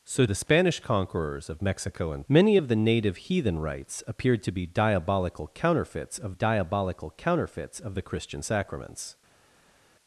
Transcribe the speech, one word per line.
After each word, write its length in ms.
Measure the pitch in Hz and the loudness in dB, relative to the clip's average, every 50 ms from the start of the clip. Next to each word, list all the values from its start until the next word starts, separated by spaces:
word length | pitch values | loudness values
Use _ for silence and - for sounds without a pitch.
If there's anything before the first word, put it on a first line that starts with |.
| _ | _
So 220 | - - - 127 | -4 2 2 4
the 80 | 101 98 | 4 2
Spanish 460 | - - - 151 165 185 180 151 - | -4 2 4 4 6 6 4 2 -2
conquerors 680 | - - 117 98 92 - - 90 80 73 71 71 - - | -2 0 0 0 0 0 -2 -4 -4 -4 -6 -8 -10 -10
of 140 | 82 - | -8 -2
Mexico 500 | 98 98 95 - - 98 - - 92 80 | -2 -2 -2 -2 -6 -10 -6 -4 -4 -4
and 140 | 73 69 69 - | -4 -6 -2 4
Many 280 | 135 160 196 220 208 | 6 6 8 8 6
of 160 | 190 156 120 | 4 4 4
the 60 | 117 | 2
native 420 | 110 110 113 113 117 104 101 90 - | 4 4 4 4 4 2 0 -2 -2
heathen 400 | - - 185 180 139 107 82 78 | -4 -2 -2 0 2 0 0 0
rites 440 | 78 76 71 69 69 - - - - - | -4 -4 -6 -8 -10 -12 -12 -12 -10 -10
appeared 340 | 110 - - 127 123 107 - | -10 -2 2 2 2 2 0
to 80 | 110 | -4
be 140 | 90 95 90 | -4 -4 -6
diabolical 840 | 80 - 113 107 110 104 92 80 92 98 98 92 85 - - 78 - | -4 0 0 2 2 2 2 2 0 0 0 0 -2 -4 -8 -14 -14
counterfeits 720 | _ - - 165 170 131 82 - - 82 65 - - - | _ -2 0 2 2 2 0 -2 -6 -10 -10 -8 -12 -10
of 160 | - 98 | -10 -10
diabolical 800 | 87 - 113 110 113 104 90 82 101 101 98 92 87 - - 78 | -4 -2 0 0 2 0 0 0 -2 -2 -2 -2 -4 -6 -10 -14
counterfeits 680 | _ - - 170 175 160 104 - - 85 73 - - - | _ -4 -2 0 0 0 0 -4 -6 -10 -10 -10 -12 -12
of 160 | - 110 95 | -12 -6 -6
the 80 | 98 | -6
Christian 400 | - - - 80 - - - 73 | -6 -4 -8 -8 -6 -8 -10 -10
sacraments. 760 | - - 110 104 95 - 80 69 53 50 - - - - - _ _ _ _ _ _ _ _ _ _ _ _ _ _ _ _ _ _ | -4 -2 -2 -2 -2 -4 -8 -12 -12 -12 -14 -14 -14 -16 -16 _ _ _ _ _ _ _ _ _ _ _ _ _ _ _ _ _ _